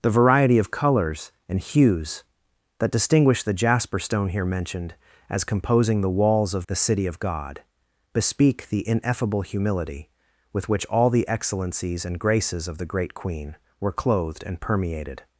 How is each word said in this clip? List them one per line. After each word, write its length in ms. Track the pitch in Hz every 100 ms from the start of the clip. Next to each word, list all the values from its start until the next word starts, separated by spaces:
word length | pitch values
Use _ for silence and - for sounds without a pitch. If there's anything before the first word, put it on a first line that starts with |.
The 160 | 120 110
variety 380 | 123 135 135 117
of 140 | 101
colors 600 | - 143 127 80 78 - _ -
and 120 | 92
hues 640 | - 147 131 85 78 - _ _ _ _ _ _
that 120 | 113
distinguish 520 | 117 - 156 139 120
the 100 | -
jasper 460 | 95 117 120 - 98
stone 300 | - 107 98
here 160 | 98
mentioned 500 | 90 92 87 92 85 - _ _ _
as 140 | 98
composing 580 | - 101 - 120 113 107
the 80 | 95
walls 460 | 92 107 110 101
of 120 | 95 87
The 80 | 98
City 300 | - 101 92
of 140 | 82
God, 420 | 95 80 71 73 _ _ _ _ _
bespeak 560 | 117 - - 143 123 -
the 180 | 107 110
ineffable 560 | 113 120 123 113 101
humility 680 | 92 101 101 92 82 71 78 _ _ _ _
with 160 | 101 -
which 180 | 104 -
all 220 | 110 120
the 160 | 117 -
excellencies 760 | 110 - 95 92 - 90 87
and 160 | 90 87
graces 480 | 107 110 - 87 85
of 100 | 80
the 80 | 85
great 280 | 95 87
Queen 420 | - 95 80 73 - _ _
were 140 | 101
clothed 500 | - 127 104 80 78
and 160 | - 92
permeated. 640 | - 104 87 80 69 65 -